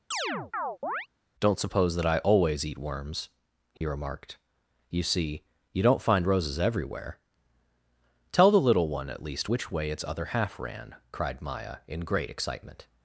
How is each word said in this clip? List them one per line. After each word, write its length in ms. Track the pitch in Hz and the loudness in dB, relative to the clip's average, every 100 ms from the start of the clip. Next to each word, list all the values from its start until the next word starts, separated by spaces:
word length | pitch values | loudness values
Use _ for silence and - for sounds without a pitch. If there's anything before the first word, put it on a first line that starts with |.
| _ 762 480 233 247 359 403 - 339 480 - _ _ _ | _ -4 -2 -4 -4 -4 -4 -4 -4 -4 -6 _ _ _
"Don't 200 | 104 95 | 2 2
suppose 340 | 98 101 90 85 | 0 2 2 2
that 100 | 85 | 2
I 120 | 80 | 2
always 480 | 98 104 85 76 76 | 4 6 4 0 -4
eat 140 | 67 | -4
worms," 500 | 73 69 71 80 - _ _ _ _ | -6 -6 -6 -8 -10 _ _ _ _
he 140 | _ 78 | _ -4
remarked. 520 | 73 71 71 - - _ _ _ _ _ | -2 -4 -8 -12 -20 _ _ _ _ _
"You 140 | 87 | -2
see, 400 | 82 92 80 76 _ _ _ | 0 0 -2 -4 _ _ _
you 120 | 92 | 4
don't 180 | 110 110 | 4 4
find 240 | - 98 87 | 4 2 4
roses 320 | 95 76 69 | 2 2 0
everywhere." 640 | 95 113 67 - - - _ _ _ _ _ _ _ _ _ _ _ | 0 0 -4 -8 -10 -12 _ _ _ _ _ _ _ _ _ _ _
"Tell 180 | - 196 | 6 8
the 100 | 208 | 8
little 280 | 127 95 80 | 6 4 2
one 200 | 71 67 | -2 -6
at 140 | - | -8
least 280 | 76 67 - | -8 -6 -2
which 220 | 123 - | -2 -2
way 220 | 82 76 | -2 -2
its 120 | 78 | -4
other 220 | - - 78 | -4 -6 -2
half 340 | 120 104 - | -2 -2 -4
ran," 360 | 62 52 - - _ | -10 -10 -14 -18 _
cried 300 | - 73 67 | -4 -4 -4
Maya 380 | 73 113 107 - - | -8 -8 -10 -12 -10
in 180 | 82 85 | -8 -2
great 240 | 95 67 | -2 -2
excitement. 580 | - - 65 - - - _ | -6 -6 -6 -12 -20 -20 _